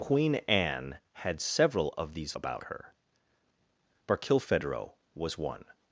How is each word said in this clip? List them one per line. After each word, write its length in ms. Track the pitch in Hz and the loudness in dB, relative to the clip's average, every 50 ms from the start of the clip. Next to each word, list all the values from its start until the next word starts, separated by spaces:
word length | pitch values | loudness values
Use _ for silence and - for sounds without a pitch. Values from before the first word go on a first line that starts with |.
Queen 320 | - - 139 143 156 156 151 - - | 2 2 2 4 4 4 2 0 2
Anne 500 | - 107 98 90 78 67 64 65 67 67 - _ _ _ | 4 4 4 4 2 -2 -4 -6 -10 -12 -12 _ _ _
had 260 | - - 95 85 78 | -6 -4 -4 -4 -2
several 540 | - - - - 156 160 127 95 78 73 - | -4 -2 4 4 4 4 4 2 0 0 -2
of 200 | - 82 78 80 | -4 -6 -6 -6
these 200 | 82 76 73 | -8 -8 -6
about 340 | - - - 64 64 - - - | -8 -6 -6 -6 -6 -6 -8 -10
her. 260 | - - - - _ _ _ _ _ _ _ _ _ _ _ _ _ _ _ _ _ _ _ _ _ _ _ | -10 -12 -12 -20 _ _ _ _ _ _ _ _ _ _ _ _ _ _ _ _ _ _ _ _ _ _ _
Barkilphedro 920 | - 104 - - - 139 131 - - 92 78 73 71 64 57 50 50 _ _ _ _ _ | 0 0 0 2 2 2 2 4 2 2 2 2 -2 -4 -4 -6 -10 _ _ _ _ _
was 220 | 76 82 80 - | -6 -6 -4 -4
one. 260 | - 78 69 58 50 - - - _ _ _ | -4 -4 -4 -4 -6 -14 -20 -20 _ _ _